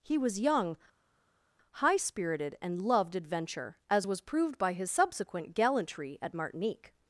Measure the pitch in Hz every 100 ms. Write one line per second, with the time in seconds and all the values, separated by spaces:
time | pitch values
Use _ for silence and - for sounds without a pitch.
0 | - 302 254 196 269 302 180 160 - _
1 | _ _ _ _ _ _ _ - 294 381
2 | - - 170 156 147 - 180 175 208 233
3 | 175 185 156 170 165 - 123 - - 208
4 | 196 190 - 311 330 269 185 180 185 -
5 | 359 - 190 180 160 170 233 269 165 -
6 | 139 147 - 170 156 160 214 - - _